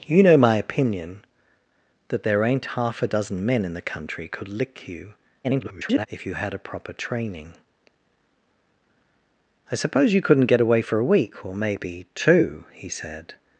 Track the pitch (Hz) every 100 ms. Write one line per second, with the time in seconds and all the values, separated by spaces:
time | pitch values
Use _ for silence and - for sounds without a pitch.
0 | - 170 196 156 120 110 - - 127 95
1 | 82 101 _ _ _ _ _ _ _ _
2 | _ 117 110 104 110 131 - - 120 -
3 | 113 107 104 92 104 127 92 85 - -
4 | 76 - 80 - 98 104 127 - - 82
5 | 92 - _ _ 131 135 98 87 - 240
6 | - - - 85 101 98 - 90 - -
7 | - 120 113 85 80 87 _ _ _ _
8 | _ _ _ _ _ _ _ _ _ _
9 | _ _ _ _ _ _ _ 120 - 127
10 | 143 190 - 139 123 120 117 117 - 110
11 | 127 202 110 - 95 95 107 101 92 87
12 | - - - 175 82 78 82 - 90 -
13 | 80 78 82 - _